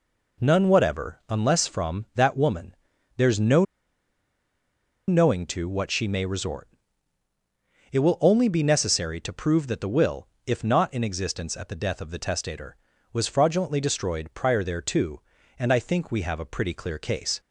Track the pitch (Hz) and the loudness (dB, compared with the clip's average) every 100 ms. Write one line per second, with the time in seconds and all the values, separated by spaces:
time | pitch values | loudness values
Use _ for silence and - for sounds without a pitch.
0 | _ _ _ _ 123 175 190 190 92 73 | _ _ _ _ 2 4 6 4 4 -2
1 | 57 - _ 107 110 165 - - 82 92 | -10 -12 _ -2 2 2 0 -4 -4 -4
2 | 110 - 131 131 147 87 87 _ _ _ | -6 0 0 2 0 0 -10 _ _ _
3 | _ - 127 104 107 147 196 _ _ _ | _ 0 2 4 4 4 2 _ _ _
4 | _ _ _ _ _ _ _ _ _ _ | _ _ _ _ _ _ _ _ _ _
5 | - 170 165 92 85 92 87 95 95 - | 0 4 4 2 -4 -4 -4 -4 -4 -4
6 | 110 98 92 95 90 69 - _ _ _ | -2 -2 -2 -4 -4 -8 -12 _ _ _
7 | _ _ _ _ _ _ _ _ _ 135 | _ _ _ _ _ _ _ _ _ 0
8 | 151 - 160 220 247 165 147 151 107 - | 2 4 4 6 4 2 2 2 2 -2
9 | 82 82 - - 151 160 135 101 98 127 | -2 -6 -10 -4 2 2 2 -4 0 2
10 | 117 69 - _ - 117 110 135 185 127 | 2 0 -14 _ -4 -2 2 2 2 -2
11 | 113 90 92 - 82 - 90 82 98 87 | -4 -4 -6 -6 -8 -10 -10 -6 -6 -6
12 | 78 85 - 87 - 76 69 _ _ _ | -8 -8 -6 -6 -6 -10 -14 _ _ _
13 | _ 117 110 - 160 170 175 143 139 - | _ -6 -2 2 2 2 -2 -2 -2 -4
14 | 95 82 80 - 131 117 90 87 - 165 | -4 -4 -8 -4 0 0 0 -4 -2 -2
15 | 87 73 _ _ _ _ 123 127 - 175 | -2 -6 _ _ _ _ 0 0 0 -4
16 | - 113 87 80 80 - 95 80 90 76 | -2 -4 -4 -6 -8 -6 -6 -4 -8 -8
17 | - 95 - - _ | -6 -6 -6 -10 _